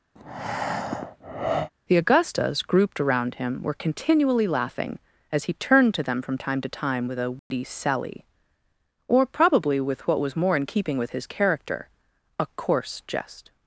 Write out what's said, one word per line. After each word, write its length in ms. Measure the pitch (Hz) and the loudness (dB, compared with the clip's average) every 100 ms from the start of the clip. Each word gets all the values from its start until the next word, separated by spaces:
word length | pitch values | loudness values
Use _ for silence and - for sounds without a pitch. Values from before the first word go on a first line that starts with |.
| _ - - - - - - - - - - - - - - - 156 _ _ | _ -20 -16 -10 -8 -6 -4 -4 -6 -8 -8 -14 -14 -6 -2 -2 -4 _ _
The 140 | 175 | 2
Augustas 600 | 165 285 339 - 127 143 | 6 4 4 -2 -2 -4
grouped 380 | - 180 202 - | 2 2 2 0
around 360 | 143 127 123 - | 0 2 0 -4
him 260 | 127 135 | -4 -2
were 120 | - | -4
continually 720 | 147 165 - - 311 269 247 208 | -4 -4 -4 2 4 4 2 2
laughing 540 | 143 120 - - - _ _ _ | 0 -2 -4 -6 -8 _ _ _
as 140 | 147 - | -4 -2
he 80 | |
turned 400 | - - 269 247 | -6 4 6 6
to 100 | 180 | 2
them 160 | 131 123 | -2 -2
from 140 | 127 131 | -2 -4
time 240 | - 135 | -2 -4
to 80 | 131 | -4
time 400 | - 139 127 123 | -4 -2 -2 -2
with 100 | 123 | -2
a 140 | 123 | -4
witty 320 | 127 _ 127 | -6 _ -6
sally, 640 | 131 - 147 131 127 - _ _ _ _ _ _ _ _ - | -6 -4 -2 -2 -4 -12 _ _ _ _ _ _ _ _ 2
or 180 | 247 262 | 2 2
probably 540 | - 349 277 151 139 | 4 4 6 4 0
with 260 | 135 131 - | 0 -2 0
what 140 | 156 | 0
was 160 | 143 160 | 0 0
more 220 | 185 156 | 2 2
in 80 | 139 | 0
keeping 320 | 214 185 135 | -2 -2 -2
with 140 | 120 | -2
his 140 | 131 - | -6 -8
character 600 | - 202 160 - 73 - _ _ _ _ - | 0 2 2 -4 -8 -8 _ _ _ _ -4
a 80 | 160 - | -4 -4
coarse 440 | - 143 - - - | 0 0 0 -14 -6
jest. 420 | - - - _ _ | -8 -8 -18 _ _